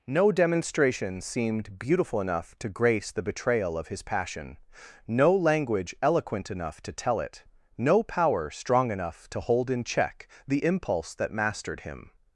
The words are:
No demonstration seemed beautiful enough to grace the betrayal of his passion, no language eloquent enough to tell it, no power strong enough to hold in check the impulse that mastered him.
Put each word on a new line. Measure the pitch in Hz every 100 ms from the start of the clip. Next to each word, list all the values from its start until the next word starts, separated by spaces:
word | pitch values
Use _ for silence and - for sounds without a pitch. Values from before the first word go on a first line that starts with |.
| -
No | 147 208
demonstration | 185 170 170 160 - 139 - 101 92
seemed | - 127 113 110 104 95
beautiful | 120 180 170 107
enough | 95 85 - -
to | 113
grace | 92 120 110 -
the | -
betrayal | 90 - - 120 92 80
of | 80
his | 98
passion, | - 101 90 82 69 69 - - - -
no | - 117 151
language | 190 165 156 131 104 87 -
eloquent | 143 165 - 104 -
enough | 92 80 -
to | -
tell | 85 127 107
it, | 71 - - _ _ -
no | 127 202
power | 220 - 165 98 76
strong | - - 123 127
enough | 98 85 - -
to | 107
hold | - 120 127
in | 123
check | 117 - 95 - - - -
the | 139
impulse | 160 185 - 87 -
that | - 104
mastered | 107 107 - - 76
him. | - 67 50 _ _